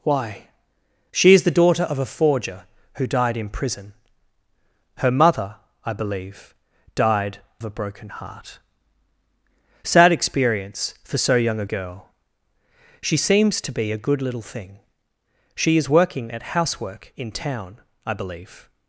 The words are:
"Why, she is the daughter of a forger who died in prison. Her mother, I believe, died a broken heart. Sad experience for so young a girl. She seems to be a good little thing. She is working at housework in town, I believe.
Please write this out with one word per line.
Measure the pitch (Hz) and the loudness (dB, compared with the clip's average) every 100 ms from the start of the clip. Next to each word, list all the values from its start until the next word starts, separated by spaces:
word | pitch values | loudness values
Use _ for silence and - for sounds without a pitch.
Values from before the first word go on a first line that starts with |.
"Why, | 160 139 113 101 - _ _ _ _ _ _ | 0 0 -2 -12 -20 _ _ _ _ _ _
she | - 185 | 4 8
is | 190 | 8
the | 185 | 6
daughter | 165 175 170 | 4 4 2
of | 175 135 | -2 -4
a | |
forger | 131 - 156 135 101 92 - _ _ - | -6 2 2 2 -4 -12 -20 _ _ -6
who | |
died | 127 127 120 117 | -2 0 0 -2
in | 104 | -8
prison. | - 131 - 101 _ _ _ _ _ _ _ _ _ _ - | -6 -6 -6 -12 _ _ _ _ _ _ _ _ _ _ -2
Her | 131 | 0
mother, | 127 165 143 98 107 _ _ | 2 2 0 -10 -12 _ _
I | - | -10
believe, | 107 107 98 95 98 - _ _ _ _ | -8 -6 -6 -10 -16 -20 _ _ _ _
died | - 113 104 101 101 _ _ | 0 2 2 -2 -8 _ _
a | 113 | -10
broken | 104 101 - 104 | -6 -8 -8 -16
heart. | - 95 107 - - _ _ _ _ _ _ _ _ _ _ _ _ | -12 -14 -14 -18 -20 _ _ _ _ _ _ _ _ _ _ _ _
Sad | - 170 175 | 2 6 6
experience | 170 - 143 127 104 98 - - - | 6 0 0 0 0 -6 -10 -10 -12
for | - 139 | -6 -4
so | - 123 | 2 2
young | 117 110 | 2 -2
a | |
girl. | 101 101 90 90 - _ _ _ _ _ _ _ _ _ | -4 -6 -6 -12 -20 _ _ _ _ _ _ _ _ _
She | - - | -4 -2
seems | - 202 214 - | 2 4 4 0
to | - | -6
be | 123 107 | -4 -4
a | 107 | -2
good | 120 143 | 0 0
little | 131 120 | 0 -6
thing. | - 123 92 98 _ _ _ _ _ _ _ | -10 -14 -14 -20 _ _ _ _ _ _ _
She | - 160 160 | -2 2 2
is | 131 | 4
working | 156 180 139 117 | 4 4 -2 -8
at | 120 - 175 | -10 -4 -2
housework | 170 - 104 98 - - | -2 -4 -10 -10 -18 -10
in | 117 | -8
town, | - 147 123 92 107 _ _ - | -6 -6 -6 -8 -16 _ _ -8
I | |
believe. | 101 95 87 92 - - _ | -6 -6 -8 -14 -20 -20 _